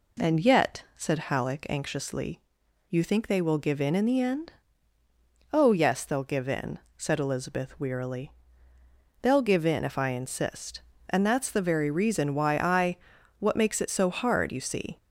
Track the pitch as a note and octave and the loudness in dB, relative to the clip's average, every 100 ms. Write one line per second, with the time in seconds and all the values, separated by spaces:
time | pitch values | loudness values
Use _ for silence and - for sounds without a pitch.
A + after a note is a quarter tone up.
0 | _ - E3+ D#3+ G#3+ B3 - - - _ | _ -2 2 4 6 6 4 -4 -20 _
1 | - D#3+ - C#3 B2+ C#3+ - C#3+ C#3 C#3+ | -2 -2 0 -2 -2 -6 -6 -6 -4 -8
2 | - C#3 C#3 E3+ _ _ _ _ _ E3+ | -6 -6 -8 -10 _ _ _ _ _ -2
3 | E3 G#3 - G3 D#3+ D#3 D3 D3 C#3 F3+ | 0 -2 0 0 0 0 0 0 0 2
4 | A3 B3+ B3+ C4+ E4 _ _ _ _ _ | 0 0 -2 -4 -8 _ _ _ _ _
5 | _ _ _ _ _ D4+ C4+ G3 C#3+ B2+ | _ _ _ _ _ 4 6 6 4 2
6 | - C#3+ C3+ C#3 B2+ B2 - - _ _ | -2 -4 -2 -4 -2 -4 -6 -12 _ _
7 | - D#3 C#3 C3 C3 C3 C3 - C#3 B2+ | -2 -2 0 -4 -4 -8 -8 -8 -6 -6
8 | B2+ B2+ C#3 - _ _ - - - _ | -6 -8 -12 -18 _ _ -20 -20 -20 _
9 | _ _ B3 C#4 A3+ F#3 D#3+ C#3+ C#3+ - | _ _ 2 4 4 2 4 0 -2 -2
10 | C3 B2 B2+ - D#3 - - - - _ | -2 -2 -6 -4 -4 -4 -14 -16 -20 _
11 | - F#3 G3+ B3+ - G#3+ F3 D#3+ D3 D3+ | -4 0 2 0 0 -2 0 0 0 0
12 | A3 G3 C#3+ C#3+ D3+ D3+ F3 F3+ F3+ F3+ | 0 0 0 0 0 2 2 2 0 -4
13 | - - _ _ G#3 - A3 - - - | -16 -20 _ _ 0 2 0 0 -4 0
14 | F#3 - B3 G#3 E2+ B2+ - - - - | 0 0 0 0 0 -4 -6 -6 -8 -12
15 | _ | _